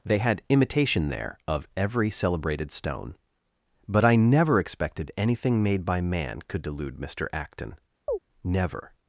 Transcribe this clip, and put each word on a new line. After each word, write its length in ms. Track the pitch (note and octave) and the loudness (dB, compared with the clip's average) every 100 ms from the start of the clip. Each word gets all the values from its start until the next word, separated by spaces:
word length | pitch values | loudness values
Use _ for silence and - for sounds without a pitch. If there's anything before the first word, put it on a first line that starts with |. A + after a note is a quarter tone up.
They 120 | - G#2 | 0 2
had 240 | A#2 G2+ _ | 2 -2 _
imitation 600 | C#3 C3 D3 C#3 F#2+ D2 | 4 4 2 0 0 0
there 280 | A1+ A1 - - | -4 -8 -10 -6
of 200 | D2+ - - | -6 -6 -4
every 320 | G2+ A#2+ G#2+ | -2 0 0
celebrated 640 | - F#2 F2 D#2 D2+ D2 | 0 0 0 -2 -4 -4
stone; 420 | - D#2+ A#1+ G#1+ - _ _ _ _ _ _ - | -4 -4 -6 -10 -14 _ _ _ _ _ _ 0
but 160 | G2+ | 4
I 120 | A#2 | 6
never 440 | A#2 A2+ C#3+ D#3+ A2+ | 6 6 6 4 2
expected 520 | E2+ - D2+ - D2+ | 2 -4 -6 -4 -8
anything 460 | - G#2+ A#2+ C3 A#2 | -2 -2 0 0 2
made 240 | G#2 G2 | 2 0
by 160 | E2+ F2+ | 0 -2
man 380 | F2 F2+ C2+ A1 - | 0 -2 -4 -8 -8
could 160 | F#2 | -6
delude 360 | D2 D2 C#2 C#2 | -6 -6 -8 -8
Mister 300 | C#2 - D#2+ | -10 -6 -6
Acton, 440 | D#2 D2 - G#1+ - _ _ - A4+ _ _ | -6 -10 -12 -12 -14 _ _ -8 -8 _ _
never!" 480 | F#2 F#2 F2+ - - _ | -2 0 0 -4 -12 _